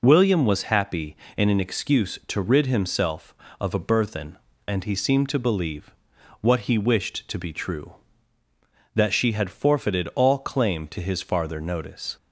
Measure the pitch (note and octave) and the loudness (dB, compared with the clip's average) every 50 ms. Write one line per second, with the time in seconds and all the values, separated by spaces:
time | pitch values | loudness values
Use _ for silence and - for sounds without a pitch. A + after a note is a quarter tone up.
0 | - B2 D3 F3 G3 F#3+ F#3+ E3+ C3+ G#2+ G2+ - - - A2 G#2 G2 - - E2 | 8 8 8 8 6 4 4 4 4 2 2 0 0 0 0 0 0 0 -4 -6
1 | D#2 D2+ - _ - - - - G#2 G#2 G2+ G2 F#2 - - - - - D3 B2+ | -6 -8 -10 _ -20 -12 -2 0 2 2 2 2 0 -4 -8 -10 -2 0 2 2
2 | G2+ F2+ - - _ - - G#2 F#2 G2 B2 D3 C#3+ B2+ C3 G#2+ F#2+ F2+ - - | 2 -2 -6 -14 _ -6 -6 -4 0 2 2 2 2 2 0 0 -2 -2 -2 -2
3 | F#2+ E2 D#2+ D#2+ - - _ _ - - - _ G2+ F#2 - F#2+ - - A2+ A2+ | -2 -2 -4 -6 -12 -20 _ _ -20 -20 -10 _ -4 -2 -2 -4 -2 0 0 0
4 | G#2+ G2+ - D2+ D2+ D2+ E2+ _ _ _ _ _ _ - G2+ G2 F2+ G2+ G2+ - | 0 -2 -6 -10 -10 -10 -14 _ _ _ _ _ _ -4 -4 -4 -2 -4 -6 -4
5 | - - C3+ C3+ C#3 C3+ - C3+ A#2+ B2 G#2+ F#2+ F2 D#2+ D2+ D2 - - _ _ | 0 0 2 2 0 0 -4 -2 -2 0 0 0 -2 -4 -6 -8 -14 -18 _ _
6 | _ _ _ _ - - - _ - A#2 B2 A#2 G#2 - A#2+ A2 G2+ A#2 A#2+ G2+ | _ _ _ _ -20 -20 -14 _ 2 2 2 2 2 0 0 2 2 2 0 0
7 | - - - - - - - F#2 E2+ E2 D2+ - - - F2 D2+ - - - - | 0 -4 -10 -12 -12 -8 -8 -6 -6 -6 -8 -6 -6 -6 -6 -6 -8 -12 -20 -20
8 | _ _ _ _ _ _ _ _ _ _ _ _ _ _ _ _ _ _ _ A2 | _ _ _ _ _ _ _ _ _ _ _ _ _ _ _ _ _ _ _ 2
9 | G#2+ G#2 - - - A#2+ G#2+ G#2+ G#2 F#2 - _ - D3 D3 C#3 - - F#2 F2+ | 2 2 2 0 0 0 0 0 -2 -4 -4 _ 2 2 2 2 0 0 0 0
10 | F2 E2+ - C#3+ B2+ C3+ C#3 C3+ - - - C#3 A#2+ G#2 F2 D#2 D#2+ D#2 - - | -2 -2 0 2 2 2 2 0 -4 -4 -2 0 0 2 0 -2 -6 -8 -8 -6
11 | E2+ F#2 F#2+ - - - - F2 E2 D2+ D#2+ D#2 D#2 E2+ F2+ E2 D#2 E2 E2 - | -4 -4 -4 -4 -2 -2 -2 -2 0 -2 -4 -6 -4 -4 -4 -4 -6 -10 -14 -12
12 | - - - _ _ _ | -12 -12 -12 _ _ _